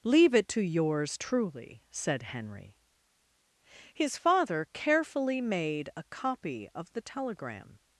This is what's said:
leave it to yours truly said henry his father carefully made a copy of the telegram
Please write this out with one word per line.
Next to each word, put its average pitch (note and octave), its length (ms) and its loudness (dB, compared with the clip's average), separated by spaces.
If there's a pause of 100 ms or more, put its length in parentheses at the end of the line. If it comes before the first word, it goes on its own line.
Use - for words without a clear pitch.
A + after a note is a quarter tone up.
leave C#4+ 300 8
it A3 160 4
to - 140 0
yours D#3 560 0
truly D3+ 720 -4
said C#3 320 -2
henry G#2 560 -12 (1160)
his D4+ 200 -2
father D#4+ 600 2
carefully C#4 680 0
made D#3+ 560 -2
a E3 80 -12
copy D3+ 720 -6
of E3 160 -10
the A3+ 100 -8
telegram E3+ 800 -10 (200)